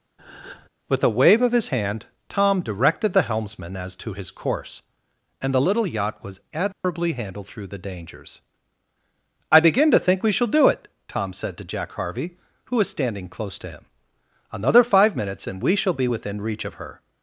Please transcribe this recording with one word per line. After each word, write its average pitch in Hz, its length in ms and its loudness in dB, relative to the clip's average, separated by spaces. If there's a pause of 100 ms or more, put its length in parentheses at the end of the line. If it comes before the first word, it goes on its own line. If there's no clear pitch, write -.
(880)
With - 160 2
a 127 60 4
wave 147 320 6
of 247 120 2
his 240 160 0
hand 107 360 -2 (240)
Tom 196 320 2
directed 135 540 0
the 180 80 6
helmsman 101 520 -4
as 92 220 -6
to 107 160 -8
his 95 160 -8
course, - 540 -6 (580)
and 131 140 -2
the 127 60 4
little 208 260 0
yacht 107 360 -4
was 95 180 -12 (120)
admirably 170 600 -4
handled 104 340 -8
through 101 220 -10
the 95 180 -8
dangers. 85 540 -10 (1080)
"I 156 140 8
begin 226 240 4
to 233 100 6
think 185 220 2
we 220 100 2
shall 226 240 0
do 302 140 6
it," - 220 0 (180)
Tom 95 280 -2
said 95 240 -6
to 92 120 -10
Jack 95 220 -4
Harvey, 107 440 -6 (280)
who - 100 -6
was 226 160 2
standing 104 380 -4
close 104 300 -6
to 85 120 -8
him. 76 200 -14 (680)
"Another 123 280 6
five 202 360 4
minutes 98 280 -4
and 95 160 -6
we 165 140 2
shall 190 160 0
be 131 160 0
within 104 340 -4
reach 104 240 -4
of 98 100 -6
her." - 280 -14 (200)